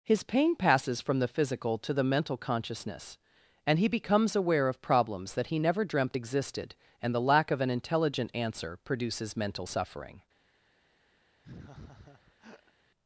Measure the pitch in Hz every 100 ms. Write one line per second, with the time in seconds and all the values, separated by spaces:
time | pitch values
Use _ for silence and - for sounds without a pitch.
0 | - 214 - 240 320 339 180 131 - 123
1 | - 135 123 - 139 127 120 113 - 139
2 | 131 139 156 131 - 117 - 117 110 73
3 | - - _ _ _ _ - 156 214 226
4 | - 208 220 208 175 156 131 127 - 127
5 | 110 95 95 - 120 160 160 175 202 147
6 | 127 131 117 135 131 - - - _ _
7 | 120 120 127 147 156 135 131 123 - 160
8 | 160 131 113 117 117 - 82 90 - 131
9 | 120 - 107 110 104 - 90 104 90 73
10 | 71 98 _ _ _ _ _ _ _ _
11 | _ _ _ _ - - 143 139 - 139
12 | 147 143 _ _ 226 - _ _ _ _